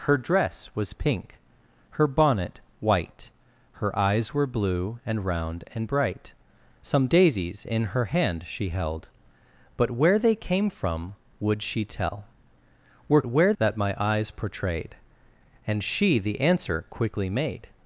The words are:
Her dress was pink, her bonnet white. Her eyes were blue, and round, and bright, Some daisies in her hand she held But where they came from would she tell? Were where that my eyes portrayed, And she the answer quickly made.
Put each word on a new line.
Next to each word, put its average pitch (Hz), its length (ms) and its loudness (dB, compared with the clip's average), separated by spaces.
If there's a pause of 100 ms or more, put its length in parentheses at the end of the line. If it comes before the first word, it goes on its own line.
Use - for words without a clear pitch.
Her 143 120 4
dress 151 560 0
was 107 200 -4
pink, - 460 -4 (520)
her 156 160 2
bonnet 135 540 2 (180)
white. - 500 0 (440)
Her - 240 -2
eyes 101 360 0
were 147 140 0
blue, 104 580 -2
and 110 180 -2
round, 85 400 -2 (120)
and 113 120 -4
bright, 131 460 -4 (480)
Some 135 240 2
daisies 123 600 2
in 113 180 0
her 117 220 -2
hand 95 420 -2
she 98 220 -4
held 82 400 -4 (680)
But 120 140 2
where 151 260 4
they 226 160 4
came 202 380 -2
from 85 460 -4 (240)
would 104 200 0
she - 220 -4
tell? 101 460 -4 (800)
Were 147 180 6
where 156 320 2
that 110 180 2
my 101 220 0
eyes 107 320 0
portrayed, - 680 -6 (680)
And 107 160 -2
she 170 380 2
the 101 200 -4
answer 143 520 0
quickly 104 360 -2
made. 117 380 -4 (200)